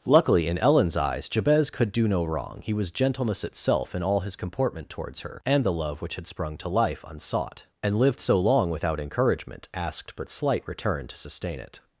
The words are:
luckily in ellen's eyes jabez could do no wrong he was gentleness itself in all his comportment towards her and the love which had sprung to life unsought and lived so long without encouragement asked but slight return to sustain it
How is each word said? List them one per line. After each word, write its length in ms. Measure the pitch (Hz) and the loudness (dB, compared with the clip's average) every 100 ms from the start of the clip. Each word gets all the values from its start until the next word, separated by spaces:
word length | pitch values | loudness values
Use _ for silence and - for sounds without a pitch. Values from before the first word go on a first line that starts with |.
luckily 420 | - 151 156 92 80 | 6 4 6 2 4
in 100 | 87 | 2
ellen's 400 | 127 151 90 80 | 4 4 4 2
eyes 320 | 71 64 - | 0 -2 -2
jabez 400 | 110 110 151 147 | 0 4 4 2
could 220 | - 113 | 0 0
do 160 | 117 113 | 2 2
no 180 | 95 | 2
wrong 360 | 82 78 58 53 | 0 -2 -4 -10
he 100 | - | -4
was 160 | 107 92 | -2 -2
gentleness 540 | - 131 131 117 98 | 0 0 2 -2 -2
itself 500 | - - - 92 65 | -4 -2 2 2 0
in 80 | 92 | -2
all 200 | 87 101 | 0 0
his 140 | 98 | 0
comportment 540 | - 90 - 131 80 76 | -4 -6 -2 -2 -2 -12
towards 300 | - - - | -10 -8 -8
her 240 | - - | -10 -6
and 180 | - 143 | 0 2
the 80 | 107 | 2
love 300 | 82 78 73 | 0 -2 -4
which 140 | 87 | -6
had 100 | - | -6
sprung 320 | 85 - 78 78 | -8 -4 -6 -4
to 120 | 87 | -2
life 360 | 101 101 73 - | 2 2 -2 -10
unsought 600 | 92 - 123 - - - _ | -6 -2 -2 -4 -10 -20 _
and 160 | 104 104 | 0 4
lived 200 | 135 - | 2 2
so 200 | - 98 | 2 4
long 320 | 98 131 87 | 4 4 2
without 280 | 80 82 76 | 0 -2 -2
encouragement 680 | 73 - 127 80 - 50 - | -4 0 2 0 -4 -14 -10
asked 400 | 90 85 - - | -6 -4 -6 -10
but 120 | - - | -10 -6
slight 400 | - 143 117 - | -2 0 -2 -4
return 380 | - 110 76 | -4 -2 -2
to 120 | 65 - | -4 -8
sustain 420 | 78 - 90 69 | -4 -4 -4 -6
it 220 | 50 - _ _ | -10 -16 _ _